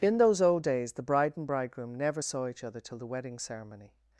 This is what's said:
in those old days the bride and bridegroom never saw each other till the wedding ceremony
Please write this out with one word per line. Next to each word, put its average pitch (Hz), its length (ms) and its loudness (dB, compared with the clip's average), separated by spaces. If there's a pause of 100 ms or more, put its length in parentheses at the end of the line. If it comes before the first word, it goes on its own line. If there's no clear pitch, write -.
in 208 160 4
those 220 240 6
old 175 220 6
days 127 320 0
the - 80 -8
bride 147 340 2
and 156 100 -8
bridegroom 127 480 -4
never 147 280 -2
saw 131 280 -4
each 123 160 -10
other 117 160 -10
till 117 200 -14
the 120 80 -12
wedding 127 320 -8
ceremony 107 560 -14 (260)